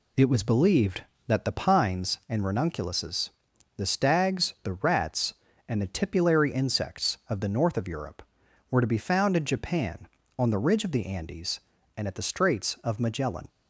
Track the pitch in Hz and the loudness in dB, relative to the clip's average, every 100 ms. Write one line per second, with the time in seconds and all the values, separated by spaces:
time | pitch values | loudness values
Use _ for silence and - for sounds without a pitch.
0 | _ - 131 127 - 117 185 170 101 - | _ 2 4 4 2 4 6 4 2 -2
1 | - _ - 107 - - - 190 107 92 | -14 _ -2 0 0 -2 2 4 2 -2
2 | 92 - - 113 98 101 160 - 87 - | -4 -8 -4 -2 0 0 -2 -2 -4 -4
3 | 80 - - _ _ _ _ - 98 - | -6 -6 -8 _ _ _ _ -6 -4 0
4 | 135 165 190 185 - - - 92 156 151 | 2 2 2 0 -4 -4 -8 -2 0 0
5 | 80 - - - _ _ - 110 98 - | 0 -4 -6 -8 _ _ -6 -4 -4 -2
6 | 196 185 170 160 147 131 131 - - - | 0 2 4 4 4 2 0 0 -4 -4
7 | - - - 101 101 107 170 117 95 78 | -4 -6 -6 -2 0 2 2 0 -4 -8
8 | 73 - - _ _ _ _ 127 120 113 | -10 -14 -20 _ _ _ _ 2 2 0
9 | - 185 202 175 143 131 - 175 104 80 | 2 2 4 2 0 -4 -2 -2 -2 -6
10 | - _ _ - 123 104 131 220 196 135 | -18 _ _ 0 2 2 2 0 0 -2
11 | 95 95 78 82 85 - _ _ _ - | -2 -6 -8 -8 -8 -8 _ _ _ -6
12 | 101 101 - - 185 113 - - 120 107 | -6 -4 -8 0 0 0 -4 -4 -4 -2
13 | 117 110 131 82 - _ | -2 0 -4 -4 -12 _